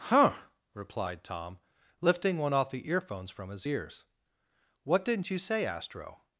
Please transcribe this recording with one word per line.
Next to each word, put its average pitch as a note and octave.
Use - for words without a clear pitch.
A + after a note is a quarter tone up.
"Huh?" C4
replied F#2+
Tom, F2
lifting F3
one D3
off C3+
the B2+
earphones D3
from F#2+
his G2
ears. A2+
"What F#3
didn't A3
you F#3
say, A3
Astro?" E2